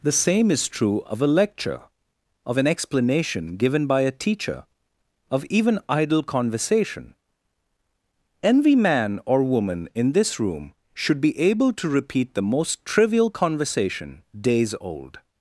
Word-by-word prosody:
The 150 - +1
same 180 +9 +4
is 150 -8 +2
true 105 -2 -1
of 110 +3 -8
a 145 - +3
lecture, 195 - 0 0.6
of 120 +1 -5
an 135 +1 +2
explanation 130 - -1
given 145 +6 +1
by 135 -1 +2
a 135 0 -1
teacher, 215 +8 -4 0.7
of 130 +2 -2
even 220 +1 +2
idle 155 +1 +1
conversation. 130 - -2 1.3
Envy 285 +2 +5
man 125 - +2
or 130 +1 +3
woman 100 -10 -2
in 125 +4 0
this 215 - +1
room 80 -9 -5 0.2
should 150 -3 -1
be 155 +1 +1
able 225 - +3
to 175 -6 -4
repeat 130 -2 -2
the 100 0 -2
most 155 +2 -2
trivial 230 +1 +3
conversation 145 - -3 0.2
days 115 0 +1
old." 75 -8 -12
140 Hz, 140 wpm, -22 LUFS, 115-180 Hz, 1.3 s, Envy